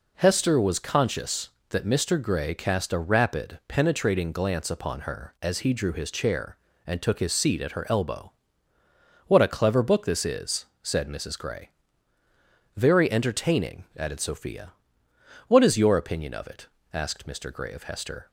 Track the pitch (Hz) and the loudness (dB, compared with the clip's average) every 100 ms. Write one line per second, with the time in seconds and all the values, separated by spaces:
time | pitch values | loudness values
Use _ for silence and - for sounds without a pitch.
0 | _ - 190 190 175 147 98 85 - 147 | _ 4 4 4 2 4 4 0 0 2
1 | 123 - 62 - - _ _ 98 82 139 | 2 -2 -6 -8 -10 _ _ -4 0 0
2 | - 170 110 87 73 85 - 92 - 87 | 0 -2 0 -2 -2 -4 -2 -2 -2 -4
3 | 82 110 120 76 - 85 - 143 160 160 | 2 4 4 0 -8 -14 -4 0 0 2
4 | 113 92 85 87 95 85 - 85 - 65 | 0 0 -2 -2 -2 -2 -4 -6 -6 -6
5 | - - - _ 85 90 131 120 95 85 | -8 -10 -12 _ -6 -2 -2 0 -2 -2
6 | 76 - 117 78 52 - _ _ - 87 | -6 -2 -2 -2 -6 -16 _ _ -8 -2
7 | - 104 90 - - 82 69 - - 110 | -2 0 -2 0 0 -2 -4 -8 -2 -2
8 | 78 55 - _ _ _ _ _ _ _ | -2 -8 -12 _ _ _ _ _ _ _
9 | _ _ _ 190 104 - 110 123 120 202 | _ _ _ 6 6 4 2 4 2 0
10 | - 85 80 53 - - - _ - 85 | 0 -2 -2 -6 -6 -8 -8 _ -4 -4
11 | 69 71 73 - - 58 - _ _ _ | -2 -8 -10 -10 -10 -12 -16 _ _ _
12 | _ _ _ _ _ _ _ - 127 180 | _ _ _ _ _ _ _ 2 4 6
13 | 160 113 127 110 - 151 71 - - - | 4 2 0 -2 0 0 -2 -8 -18 -8
14 | 76 73 - 73 - 57 104 _ _ _ | -8 -6 -8 -6 -10 -12 -16 _ _ _
15 | _ _ _ - _ 247 240 107 107 90 | _ _ _ -20 _ 6 8 6 4 4
16 | - 82 73 55 - - - _ _ 80 | 2 -6 -6 -10 -12 -18 -20 _ _ -6
17 | 73 - - 71 65 - 65 52 - - | -6 -8 -10 -12 -12 -10 -10 -10 -12 -12
18 | - - - | -10 -14 -14